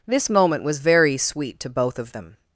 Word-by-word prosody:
This 260 0 -1
moment 180 -7 +2
was 150 0 -4
very 160 -1 +4
sweet 140 -1 -4
to 135 - -9
both 125 0 -4
of 120 -1 -10
them. 110 -3 -16
145 Hz, 210 wpm, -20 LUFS, 125-165 Hz, -, very